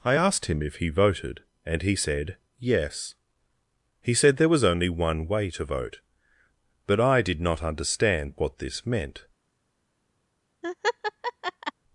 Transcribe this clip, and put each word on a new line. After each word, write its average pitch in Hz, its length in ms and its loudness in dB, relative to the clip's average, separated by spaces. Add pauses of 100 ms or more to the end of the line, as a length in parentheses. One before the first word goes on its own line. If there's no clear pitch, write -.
I 127 120 2
asked 180 320 2
him 76 180 0
if 73 140 -6
he 87 120 -2
voted, 92 520 2 (240)
and 80 160 -2
he 98 140 0
said 76 420 -4 (200)
"yes." 101 580 -2 (880)
He 120 120 -2
said 139 240 4
there 160 180 4
was 135 80 4
only 87 260 4
one 80 380 -2
way 104 240 -2
to - 140 -8
vote, 65 340 -6 (880)
but 101 140 2
I 131 200 4
did 90 200 -2
not 82 220 0
understand 76 760 -2
what - 220 -2
this - 260 -10
meant. 95 400 -6 (2750)